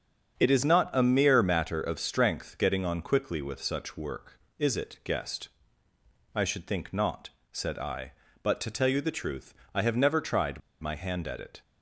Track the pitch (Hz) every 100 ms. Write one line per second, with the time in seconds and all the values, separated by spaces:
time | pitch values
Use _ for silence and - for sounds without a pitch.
0 | _ _ _ _ 123 135 143 175 - 131
1 | 123 131 143 131 92 85 78 80 - 82
2 | - - 117 78 - - 98 95 92 85
3 | - 139 - 82 69 67 - 78 - -
4 | 76 65 - _ _ _ 147 101 - -
5 | - 73 - - - _ _ _ _ _
6 | _ _ _ 110 98 95 - 95 - 95
7 | 101 - - _ _ - 85 71 71 67
8 | 65 _ _ _ 104 - 110 - 131 139
9 | 156 156 85 67 - - - 101 110 113
10 | 139 156 - 110 76 71 _ _ 78 76
11 | 92 90 67 60 50 - _ _